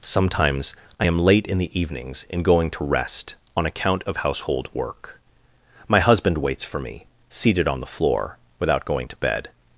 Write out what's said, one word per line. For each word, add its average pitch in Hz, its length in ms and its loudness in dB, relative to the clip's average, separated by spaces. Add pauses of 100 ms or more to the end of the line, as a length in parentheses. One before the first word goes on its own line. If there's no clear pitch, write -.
"Sometimes 76 720 0 (240)
I - 60 2
am 85 160 2
late 98 280 4
in 95 120 -2
the 90 200 -2
evenings 65 500 -6
in 87 140 -4
going 82 280 4
to - 140 -6
rest - 500 -2 (220)
on 85 100 0
account 95 380 -2
of 98 120 -4
household 69 560 -2
work. - 480 -8 (680)
My 104 120 4
husband 92 400 4
waits 67 260 -4
for - 140 -8
me, 58 280 -10 (220)
seated 90 380 2
on 67 140 -2
the 65 60 -8
floor, 60 520 -2 (200)
without 78 260 0
going 65 240 -4
to - 80 -14
bed. 57 320 -2 (280)